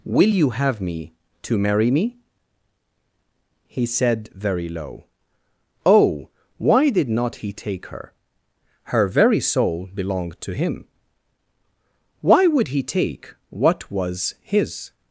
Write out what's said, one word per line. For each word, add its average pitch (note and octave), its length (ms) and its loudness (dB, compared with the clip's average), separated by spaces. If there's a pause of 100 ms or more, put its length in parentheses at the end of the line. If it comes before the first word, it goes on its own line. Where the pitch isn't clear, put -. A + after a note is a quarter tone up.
"Will C#3+ 260 2
you F3+ 240 2
have B2+ 280 -2
me, E2 340 -6 (280)
to A2+ 160 -2
marry G#2 340 2
me?" G3 240 0 (1500)
he A#2+ 180 -4
said A#2 480 -2
very F#2 360 -4
low. C#2+ 360 -10 (800)
Oh, C#3 440 4 (280)
why A#3 320 4
did F3+ 200 0
not A#2 260 -2
he G2+ 160 -6
take G2 360 -8
her? - 260 -14 (720)
Her A2 240 2
very E3 320 4
soul F#2 540 -2
belonged F#2 480 -4
to F#2 120 -8
him. B2+ 320 -4 (1400)
Why C#4+ 260 6
would C#4 220 2
he C3+ 140 -2
take C3 500 -4 (160)
what D3+ 420 -2
was F2+ 500 -4
his? - 500 -4 (200)